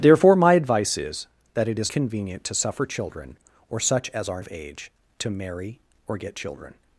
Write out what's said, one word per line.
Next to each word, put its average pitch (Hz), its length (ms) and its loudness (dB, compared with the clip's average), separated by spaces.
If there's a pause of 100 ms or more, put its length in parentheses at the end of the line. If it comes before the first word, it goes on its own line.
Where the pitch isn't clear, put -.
Therefore, 156 340 10
my 175 200 6
advice 123 420 0
is: 76 300 -8 (260)
that 110 140 -2
it 113 100 -4
is 110 140 -4
convenient 107 560 -4
to 104 100 -8
suffer 120 300 -4
children, 78 540 -10 (300)
or 113 100 -6
such - 320 -2
as 101 180 -6
are 90 140 -8
of 92 120 -12
age, 73 400 -14 (280)
to 123 100 -6
marry, 95 520 -8 (260)
or 110 100 -6
get 92 180 -12
children. 71 400 -14 (240)